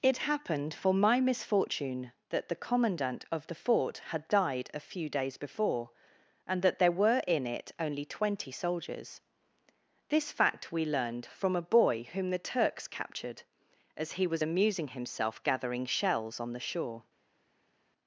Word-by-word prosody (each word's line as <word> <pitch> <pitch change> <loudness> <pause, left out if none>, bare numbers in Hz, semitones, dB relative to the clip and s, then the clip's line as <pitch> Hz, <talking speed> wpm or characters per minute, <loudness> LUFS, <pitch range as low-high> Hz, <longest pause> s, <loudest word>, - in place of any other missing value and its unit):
It 260 -1 +5
happened 165 - -1
for 190 +2 +2
my 210 +5 +6
misfortune 195 - 0 0.2
that - - -2
the 170 - 0
commandant 180 - 0
of 160 -2 -3
the 170 - -6
fort 230 +9 +1
had 160 -1 -4
died 165 -12 +2
a 150 - -4
few 155 +1 -6
days 135 -2 -2
before, 145 - -2 0.6
and 185 -1 0
that 185 - +3
there 175 -2 +7
were 215 +8 +4
in 155 -7 +2
it 120 0 -5
only 145 -3 -2
twenty 205 -2 -2
soldiers; 175 +6 -4 0.9
this 300 0 +2
fact - - +2
we 165 -1 0
learned 120 -5 -1
from 190 -1 -1
a 175 -1 -2
boy 125 - +6
whom 190 -1 -1
the 180 0 0
Turks 240 +6 0
captured - - -7 0.5
as 155 +1 -4
he 185 0 +1
was 165 -2 -1
amusing 170 0 +2
himself 125 -4 -4
gathering 125 -1 0
shells 115 - 0
on 120 0 -5
the 125 - -7
shore. 115 -8 -4
165 Hz, 155 wpm, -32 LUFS, 130-195 Hz, 0.9 s, there